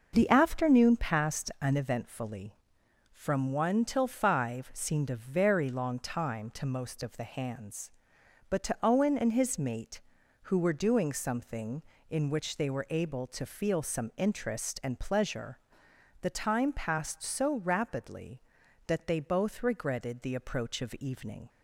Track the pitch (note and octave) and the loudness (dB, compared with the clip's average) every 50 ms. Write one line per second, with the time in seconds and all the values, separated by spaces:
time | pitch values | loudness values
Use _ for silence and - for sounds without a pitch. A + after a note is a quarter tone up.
0 | _ _ - A3+ A3+ - - B3+ D#4+ - - - E4 D#4 C4+ A#3+ A#3 A#3+ A#3+ A#3 | _ _ 4 4 6 8 8 6 6 6 4 2 6 8 10 10 10 8 6 4
1 | - - E3+ D3+ D3+ D#3 - - - - - - D3 C#3 C#3 C#3+ C3+ B2+ B2 A#2+ | 2 2 2 2 2 0 -2 -4 -8 -8 -8 -2 0 2 2 2 2 0 -2 -2
2 | - - - - A#2+ G#2+ G#2+ G2 F#2+ G#2+ - _ _ _ _ _ _ _ _ _ | -4 -8 -8 -8 -8 -8 -6 -10 -12 -14 -16 _ _ _ _ _ _ _ _ _
3 | _ _ _ - - - D3 C3+ C3 C3 C3+ D3 D#3 F3 G3 A3 A#3 - - C4+ | _ _ _ -8 -4 0 0 0 0 0 0 0 0 2 2 2 0 2 0 0
4 | C4 B3 - - - G3+ F3 C3+ A#2+ A#2 A#2+ B2+ B2+ - - - - - D#3+ D3+ | 0 0 0 2 4 4 4 4 0 -2 -4 -8 -10 -12 -10 -8 -4 0 0 0
5 | C#3+ B2+ B2+ A2+ A2 B2+ C3+ F3 G3 G#3 G3+ F3+ D3 C3 B2 C3 B2+ B2+ B2 B2+ | 0 0 -4 -8 -8 -4 0 4 4 4 4 4 2 0 -2 -2 -2 -2 -4 -4
6 | - - - E3+ E3 C#3 A2+ A2+ G#2+ A#2 - - - C3+ B2+ C3 B2+ A#2+ - - | -6 -6 -4 -4 -2 -2 -4 -6 -8 -10 -8 -6 -4 -2 -2 -4 -6 -8 -8 -10
7 | B2+ A2+ - - A#2 - - C#3 B2+ B2+ A2+ C3 A2 G2+ - - - - - _ | -10 -10 -8 -10 -12 -8 -6 -6 -6 -6 -6 -10 -12 -14 -12 -14 -14 -16 -18 _
8 | _ _ _ _ _ _ _ _ - _ F#3+ G3 - - G3+ - - A3 A#3+ C4 | _ _ _ _ _ _ _ _ -6 _ -4 -2 0 -4 -4 2 4 4 4 6
9 | C#4+ D4 C#4+ A#3+ A#3 A#3 A3 B3 C4 B3 - - C#3+ B2 A2+ A2+ A2+ _ - - | 4 4 2 2 2 2 4 4 2 2 0 -2 -2 -2 -2 -4 -6 _ -14 -18
10 | - _ _ _ _ _ _ _ - - G3 F#3 E3+ F3 E3 - F#3+ G#3+ B3 A#3 | -18 _ _ _ _ _ _ _ -4 0 0 2 2 2 0 2 2 2 4 4
11 | F3 D3 C3+ - - C#3+ B2 A#2+ - - - A2+ A2 A2 B2 D#3 - - _ _ | 2 0 -2 -4 -4 -2 -4 -4 -4 -6 -8 -8 -6 -6 -8 -8 -10 -14 _ _
12 | _ _ - D#3+ D3+ C#3 D3 D3+ - - - - D#3 C#3 C3+ C#3 - - E3 D#3+ | _ _ -2 0 0 2 0 -2 -4 -6 -4 -2 -2 -2 -2 -4 -4 -2 -2 -2
13 | E3+ D#3 C3+ B2 B2+ - - - C3 - - - G3+ G#3 G3 D#3+ C#3 - - - | -2 -2 -4 -6 -6 -6 -6 -8 -8 -8 -6 -4 0 0 0 0 0 -2 -4 -4
14 | A#2 A2 _ - F3+ G#3 G3+ - - - G#2+ A2+ - - - - - C3 B2 - | -4 -4 _ 0 0 0 0 0 -4 -6 -4 -4 -6 -8 -8 -6 -4 -6 -4 -4
15 | - - G3 G#3 G#3+ - - A2+ A2+ - B2+ _ _ _ _ _ _ _ _ _ | -4 0 0 0 0 0 -4 -10 -10 -12 -14 _ _ _ _ _ _ _ _ _
16 | _ _ _ - - F3+ - - - A3 G#3+ A#3 C4 D4 C#4+ - - - D#3+ D#3+ | _ _ _ -6 -6 -6 -4 -2 -2 0 2 2 2 0 0 -2 -2 -2 -2 -2
17 | D3 - - - - - - - C4 D4 D4+ A#3 F3 F3+ F3+ F#3+ A#3 - - B2 | -2 -6 -10 -10 -8 -8 -2 0 0 0 0 0 0 0 0 0 0 -2 -6 -8
18 | - - G2 F#2 F#2 - - - _ _ _ _ _ _ _ _ _ - E3 D#3+ | -8 -8 -14 -12 -12 -14 -16 -18 _ _ _ _ _ _ _ _ _ -2 -2 -2
19 | - - E3 D#3+ D3 - F3+ F#3 G#3 G#3+ - - - B3 A#3 - - D3 B2+ A#2+ | 0 -2 -2 -2 0 0 0 2 2 0 -2 -2 -2 -2 -2 0 -2 -2 -2 -2
20 | - A#2+ A#2+ B2 - C3 B2+ B2+ _ - - B2 A#2 A#2 - - C3+ A#2 - - | -4 -6 -8 -6 -6 -4 -4 -4 _ -4 -4 -4 -2 -2 -4 -6 -6 -6 -6 -8
21 | - C3+ C3 - - G#2+ G#2 F#2+ - A2+ _ _ | -6 -6 -6 -6 -8 -12 -10 -12 -16 -18 _ _